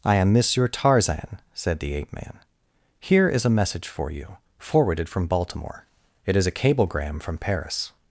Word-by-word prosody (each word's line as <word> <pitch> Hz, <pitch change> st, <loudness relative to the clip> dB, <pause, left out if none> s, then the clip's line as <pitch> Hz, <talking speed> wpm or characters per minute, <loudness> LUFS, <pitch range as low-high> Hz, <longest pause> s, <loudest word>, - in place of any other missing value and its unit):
"I 105 Hz, -, +4 dB
am 95 Hz, +1 st, +4 dB
Monsieur 125 Hz, +2 st, +4 dB
Tarzan," 120 Hz, -, +1 dB
said 85 Hz, -3 st, -3 dB
the 70 Hz, -1 st, -6 dB
ape 75 Hz, 0 st, -7 dB
man. -, -, -14 dB, 0.6 s
"Here 190 Hz, 0 st, +4 dB
is 125 Hz, -5 st, 0 dB
a -, -, +4 dB
message 105 Hz, -5 st, 0 dB
for -, -, -7 dB
you, 70 Hz, 0 st, -13 dB, 0.2 s
forwarded 80 Hz, 0 st, +1 dB
from 90 Hz, 0 st, -4 dB
Baltimore; 90 Hz, 0 st, -5 dB, 0.4 s
it 95 Hz, -, 0 dB
is 95 Hz, -2 st, +3 dB
a -, -, +1 dB
cablegram 75 Hz, -, 0 dB
from 80 Hz, +1 st, -8 dB
Paris." -, -, -4 dB
95 Hz, 170 wpm, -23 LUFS, 80-120 Hz, 0.6 s, I